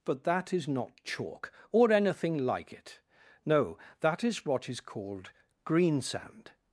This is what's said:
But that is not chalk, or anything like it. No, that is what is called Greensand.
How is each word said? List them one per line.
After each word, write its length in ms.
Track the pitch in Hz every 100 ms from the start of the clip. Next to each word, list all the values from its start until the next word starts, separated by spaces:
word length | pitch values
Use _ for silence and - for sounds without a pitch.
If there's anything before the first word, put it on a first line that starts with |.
But 200 | - 135
that 300 | 175 180 180
is 140 | 180 143
not 360 | 131 110 _
chalk, 480 | - - 101 - - - -
or 200 | 220 240
anything 460 | 208 202 - 170 160
like 360 | 127 92 80
it. 280 | - - - _ _ - _
No, 320 | - 151 98 82 - _
that 220 | 160 165
is 220 | 233 202
what 240 | 151 127 -
is 120 | 120
called 500 | - - 98 98 92 _ _ _
Greensand. 840 | - 160 175 143 - - - - - _ _